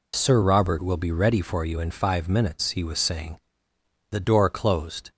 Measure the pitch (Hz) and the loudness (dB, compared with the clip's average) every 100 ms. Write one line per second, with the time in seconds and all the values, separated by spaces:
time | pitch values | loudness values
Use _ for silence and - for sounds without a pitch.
0 | _ - - 123 95 98 92 82 90 87 | _ -4 2 4 6 4 2 -2 -2 -2
1 | 85 82 104 113 87 85 82 82 82 - | -2 2 2 2 -2 -4 -4 -4 -6 -2
2 | 98 90 82 98 87 - - - 82 80 | -2 -2 0 0 0 -2 -6 -4 -6 -4
3 | - 82 80 80 _ _ _ _ _ _ | -4 -4 -8 -14 _ _ _ _ _ _
4 | _ 107 92 110 95 - 110 85 80 - | _ -4 2 4 4 2 0 0 -2 -12
5 | - | -14